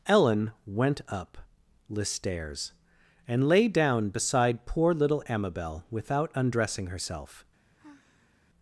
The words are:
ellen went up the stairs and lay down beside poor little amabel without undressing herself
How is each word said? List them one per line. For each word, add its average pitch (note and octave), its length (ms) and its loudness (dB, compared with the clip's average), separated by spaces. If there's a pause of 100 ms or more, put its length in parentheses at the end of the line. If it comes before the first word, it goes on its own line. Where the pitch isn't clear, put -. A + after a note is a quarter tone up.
ellen A2 440 4 (140)
went B2 420 0
up F#2 300 -10 (520)
the G#2 160 -4
stairs E2 680 -6 (540)
and B2+ 200 0
lay G3 200 6
down C3+ 420 2
beside A#2+ 560 0
poor E3 280 2
little D3 340 0
amabel F2+ 640 -6
without C#3 420 -4
undressing A2+ 540 -2
herself E2+ 580 -10 (1160)